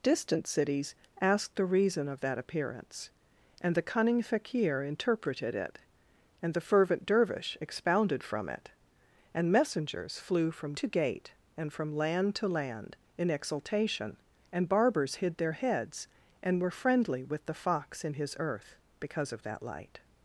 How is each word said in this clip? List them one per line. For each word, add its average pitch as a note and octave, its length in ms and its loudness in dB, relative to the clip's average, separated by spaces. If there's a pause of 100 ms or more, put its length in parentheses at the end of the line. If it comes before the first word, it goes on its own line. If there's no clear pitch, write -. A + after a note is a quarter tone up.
Distant B3+ 440 2
cities C#3+ 480 0 (260)
asked G3 360 2
the F#3+ 80 2
reason F#3 420 2
of C#3 140 -6
that C3 180 0
appearance, - 720 -6 (500)
and E3+ 140 2
the E3+ 80 4
cunning A#3 400 2
fakir G#3 580 0
interpreted C#3+ 720 -2
it, G2 240 -4 (640)
and E3 140 -2
the E3+ 60 2
fervent F#3+ 440 4
dervish G#3+ 560 2
expounded F3 640 2
from G2+ 260 -4
it, - 220 -8 (600)
and E3+ 200 2
messengers F3+ 680 2
flew E3 320 2
from D3 260 -8
to C4+ 120 -4
gate D3 460 -2 (240)
and D#3+ 160 -6
from D3+ 240 -4
land F3+ 380 2
to G#3+ 120 -2
land C#3 480 -4 (220)
in F3 140 0
exultation, G#3 880 -2 (340)
and F3+ 160 0
barbers G3 480 4
hid F3+ 220 -2
their D#3+ 160 0
heads, E3+ 540 -2 (360)
and F#3 180 2
were F3+ 100 0
friendly A3+ 520 2
with C#3+ 240 -6
the D#3 60 -4
fox - 500 -2
in D3 100 -4
his C#3+ 240 -4
earth, C#3+ 400 -6 (220)
because D3 320 -4
of A2+ 100 -10
that G#2 220 -8
light. F#2 360 -12 (240)